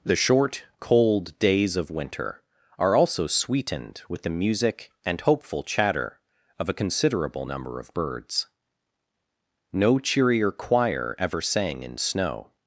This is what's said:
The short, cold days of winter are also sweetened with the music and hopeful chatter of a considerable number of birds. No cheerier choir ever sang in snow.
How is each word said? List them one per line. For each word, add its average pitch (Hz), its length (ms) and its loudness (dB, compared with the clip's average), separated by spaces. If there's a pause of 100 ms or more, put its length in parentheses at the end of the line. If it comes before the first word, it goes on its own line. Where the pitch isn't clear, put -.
The 90 120 2
short, 131 480 2 (160)
cold 110 580 4
days 98 380 4
of 85 160 -2
winter 69 500 -6 (380)
are 95 160 4
also 127 320 2
sweetened 73 800 -4
with 85 140 -6
the - 80 -2
music 104 580 0 (160)
and 87 160 -2
hopeful 147 420 0
chatter 78 600 -2 (360)
of 82 120 -2
a 98 40 -2
considerable 87 720 -2
number 65 360 -8
of - 140 -16
birds. 65 520 -6 (1300)
No 107 260 4
cheerier 120 540 2
choir 90 680 -2
ever 85 240 -2
sang 78 400 -2
in 62 160 -12
snow. 69 540 -4 (160)